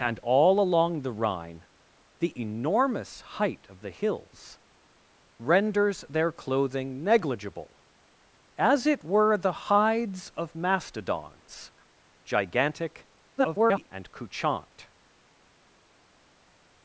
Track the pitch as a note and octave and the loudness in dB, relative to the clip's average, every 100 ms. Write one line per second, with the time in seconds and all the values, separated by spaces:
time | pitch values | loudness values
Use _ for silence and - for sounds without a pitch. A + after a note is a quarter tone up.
0 | A#2+ A2+ A#2 C3 E3+ G3 F#3+ E3+ E3+ E3 | -2 -4 2 4 6 4 4 4 2 0
1 | C3 G#2+ A2 F2+ E2+ E2 - _ _ _ | -4 0 0 -2 -8 -14 -20 _ _ _
2 | _ _ E3+ B2 A2 A2 C#3 G#3 C4+ E3+ | _ _ -4 -4 -6 -4 0 0 0 -2
3 | G2+ - - - G#3 G#2 - F#2+ G2+ - | -8 -14 -16 -2 -2 -2 -16 -12 -12 -4
4 | G#3+ A2 - - - - _ _ _ _ | -2 -2 -8 -20 -20 -20 _ _ _ _
5 | _ _ _ _ A#2 F3+ G#3+ G3+ G#3 G3 | _ _ _ _ 2 2 4 2 0 -2
6 | - D3+ E3 - - C3+ C3+ C3+ C3+ C3 | -4 0 0 -2 -2 0 0 -2 -6 -6
7 | F3 A3+ D3 A2+ G2+ E2+ D#2 _ _ _ | 2 2 2 -4 -6 -12 -14 _ _ _
8 | _ _ _ _ _ - F3+ C4+ C#4+ D4 | _ _ _ _ _ 0 2 4 2 0
9 | D3+ G#3 G#3+ G#3 F#3 E3 - G3+ G#3+ A3+ | 2 2 4 2 0 -4 2 4 4 0
10 | A#3 F#3 - - E3 E3 F3 F#3+ - A2 | -4 -8 -10 -8 -8 -2 0 0 -2 -8
11 | F#2 E2+ D2+ - _ - - _ _ _ | -4 -4 -4 -16 _ -20 -20 _ _ _
12 | _ _ - A2+ F#2+ A#2+ D3 - E3 - | _ _ -2 -2 2 2 0 -2 -8 -8
13 | - _ _ - B3+ D#3+ A3+ - - F#2+ | -20 _ _ 0 0 4 2 2 -4 -16
14 | - - A#2 - D#3 A2 D#2 - - _ | -14 -14 -12 -4 -2 -2 -8 -20 -20 _
15 | _ _ _ _ _ _ _ _ _ _ | _ _ _ _ _ _ _ _ _ _
16 | _ _ _ _ _ _ _ _ | _ _ _ _ _ _ _ _